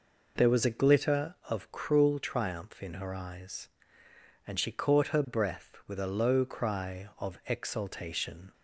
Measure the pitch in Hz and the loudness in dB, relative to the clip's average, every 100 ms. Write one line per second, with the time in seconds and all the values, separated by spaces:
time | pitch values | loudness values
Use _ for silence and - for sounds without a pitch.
0 | _ _ _ - 120 123 120 117 139 143 | _ _ _ 2 4 6 2 2 6 6
1 | - 143 151 - - 107 - - - 147 | 4 0 -2 -12 -6 -6 -6 -12 2 4
2 | 147 143 - 127 104 85 92 - 95 90 | 4 2 -4 -2 -2 -4 -10 -10 -8 -6
3 | 95 95 90 90 92 - - _ _ _ | -6 -6 -8 -10 -12 -14 -14 _ _ _
4 | - - - _ - 95 - - - 143 | -20 -20 -20 _ -8 -4 -4 -2 4 4
5 | 143 151 131 117 101 - - - - 98 | 4 0 0 0 0 -2 -14 -20 -8 -4
6 | 95 101 120 131 127 - 113 101 92 92 | -2 2 4 4 2 -2 -2 -2 -4 -8
7 | 101 - 101 92 - 117 - 117 101 - | -12 -6 -6 -6 -6 -4 -4 -4 -4 -6
8 | 85 82 - 85 95 _ | -8 -6 -8 -10 -16 _